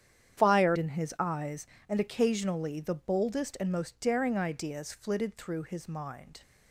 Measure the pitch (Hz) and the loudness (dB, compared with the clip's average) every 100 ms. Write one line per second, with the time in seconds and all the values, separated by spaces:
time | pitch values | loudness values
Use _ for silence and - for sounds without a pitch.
0 | _ _ _ - 208 202 180 170 160 147 | _ _ _ 4 8 8 6 4 0 -2
1 | 156 - - 151 147 147 - - - 208 | -4 -2 -2 -2 -4 -8 -12 -20 -4 -2
2 | 202 - 233 214 196 165 160 151 156 160 | -2 2 2 2 -2 -2 -4 -4 -4 -6
3 | - 185 226 262 285 - 190 175 165 _ | -2 0 0 0 -4 -4 -2 0 -4 _
4 | 240 240 262 214 175 151 156 147 151 - | 0 2 0 0 -2 -4 -6 -6 -10 -10
5 | - 202 220 - - 165 160 175 - 156 | -4 -2 -2 -6 -6 -6 -4 -10 -8 -8
6 | 143 127 - - - _ _ | -8 -10 -16 -20 -20 _ _